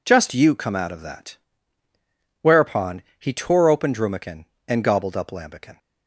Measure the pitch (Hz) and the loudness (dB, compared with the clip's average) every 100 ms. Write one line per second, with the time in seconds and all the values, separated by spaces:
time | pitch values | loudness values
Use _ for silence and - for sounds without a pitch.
0 | - 247 - 127 156 143 120 95 87 87 | 4 2 4 2 2 2 -4 -6 -6 -10
1 | 78 76 - - _ _ _ _ _ _ | -14 -16 -18 -20 _ _ _ _ _ _
2 | _ _ _ _ 160 160 147 107 92 87 | _ _ _ _ 4 4 2 -4 -6 -10
3 | _ _ 143 127 - 180 165 151 147 110 | _ _ -8 -8 0 2 4 2 -2 -4
4 | 107 95 - 80 - _ - 117 113 101 | -4 -6 -10 -16 -20 _ -4 -2 0 0
5 | 95 95 90 92 76 78 - - _ _ | -2 -8 -8 -12 -14 -18 -20 -20 _ _